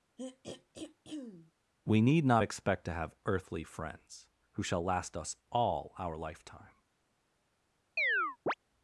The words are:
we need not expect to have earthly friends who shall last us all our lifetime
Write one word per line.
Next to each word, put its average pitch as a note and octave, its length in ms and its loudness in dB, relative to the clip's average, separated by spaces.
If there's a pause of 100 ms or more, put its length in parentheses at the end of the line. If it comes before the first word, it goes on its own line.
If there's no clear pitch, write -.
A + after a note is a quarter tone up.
(1900)
we A2 140 6
need C#3+ 240 6
not A#2+ 180 6
expect - 460 0
to F2 80 -4
have E2 200 -4 (120)
earthly F2+ 360 -2
friends - 680 -12 (220)
who G#2 100 -4
shall F#2 200 0
last F2+ 360 -2
us D#2 180 -8 (160)
all G#2 460 0
our E2+ 180 -4
lifetime - 580 -12 (2000)